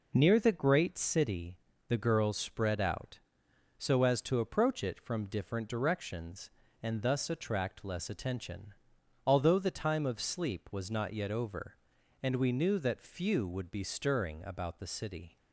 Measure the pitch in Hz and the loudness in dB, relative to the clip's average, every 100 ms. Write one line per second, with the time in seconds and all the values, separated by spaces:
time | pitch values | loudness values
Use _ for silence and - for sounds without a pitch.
0 | _ 127 156 220 226 185 135 139 175 - | _ 6 8 8 4 4 4 6 4 -2
1 | - 165 131 90 85 87 _ _ _ 117 | -2 0 2 -2 -6 -12 _ _ _ 0
2 | 117 110 107 104 - - 110 104 92 - | 4 4 2 0 -6 0 0 2 0 0
3 | - - _ _ _ _ _ _ - 127 | -8 -20 _ _ _ _ _ _ 0 4
4 | 127 123 - 123 113 - 247 - 95 - | 4 2 0 -2 0 2 2 2 -6 -6
5 | - 113 98 107 - 117 107 120 143 180 | -4 -4 -2 -4 -2 -6 -4 -2 0 -2
6 | - 87 82 92 - _ _ _ 113 113 | -6 -8 -8 -12 -18 _ _ _ -4 -2
7 | 120 139 - 160 - 104 95 - 98 87 | 0 -2 -2 -6 -2 -2 -2 -6 -8 -6
8 | - 104 131 123 - 90 98 - _ _ | -6 -6 -6 -6 -8 -12 -14 -20 _ _
9 | _ _ - 139 147 190 185 - 156 156 | _ _ 2 6 6 4 0 -2 0 0
10 | 143 117 - - 165 90 - 101 92 110 | 0 -2 -6 -4 -4 -4 -6 -8 -4 -2
11 | 104 107 101 110 117 98 - _ _ _ | -2 -4 -2 -2 -4 -6 -10 _ _ _
12 | _ _ 131 127 127 123 175 202 131 - | _ _ -2 2 2 2 0 2 0 -2
13 | - - 185 185 92 92 87 104 92 - | -10 -6 0 0 0 -4 -6 -6 -6 -4
14 | 143 135 87 78 95 95 87 - 90 - | -2 0 -2 -6 -10 -6 -8 -8 -12 -8
15 | 107 82 87 _ _ | -8 -10 -14 _ _